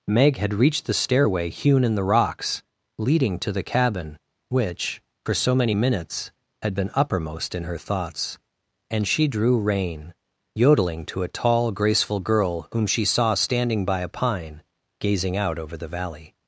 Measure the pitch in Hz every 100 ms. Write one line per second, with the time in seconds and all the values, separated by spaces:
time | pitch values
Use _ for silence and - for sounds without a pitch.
0 | - 107 143 127 101 101 143 147 - 104
1 | - 127 131 92 85 - 147 135 120 104
2 | 95 113 101 - - - _ _ _ -
3 | 110 156 120 90 - 98 - 127 123 98
4 | 78 76 _ _ _ 127 98 - - -
5 | _ _ - 104 - 127 120 104 127 101
6 | - - - _ _ _ 107 98 92 -
7 | 143 92 80 80 - 90 85 85 - 98
8 | 85 - - - _ _ _ _ _ 110
9 | 104 - 151 113 117 123 104 101 90 80
10 | 80 - _ _ _ 107 127 143 90 80
11 | 90 - 90 - 120 117 117 101 107 104
12 | - 104 92 110 95 85 - 117 104 -
13 | 104 - 113 101 - 123 120 110 95 92
14 | 90 - 127 101 80 76 _ _ _ _
15 | 101 98 92 95 95 80 78 80 80 87
16 | 90 78 78 _